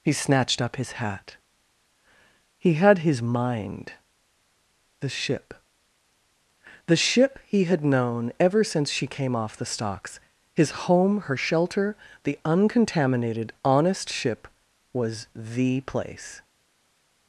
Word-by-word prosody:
He 155 - +3
snatched 135 -3 +2
up 120 -1 -4
his 125 -3 -6
hat. 100 -2 -8 1.2
He 180 - +3
had 200 +5 +7
his 160 -7 0
mind. 120 -4 -4 1.1
The - - -5
ship - - -4 1.3
the 165 - +6
ship 265 +9 +4
he 200 -2 +2
had 180 -3 0
known 120 -4 +1
ever 210 +5 +5
since 155 -7 -1
she 145 - -1
came 130 -2 -4
off 110 -2 -6
the - - -7
stocks, - - -6 0.4
his 155 -5 +4 0.2
home 185 +3 +4
her 135 -5 -3
shelter 190 - 0 0.3
the 145 0 -3
uncontaminated, 145 - +1
honest 145 +8 +2
ship, - - -3 0.5
was 115 -2 -4
the 125 +3 -2
place. 415 - -9
145 Hz, 120 wpm, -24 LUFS, 120-185 Hz, 1.3 s, had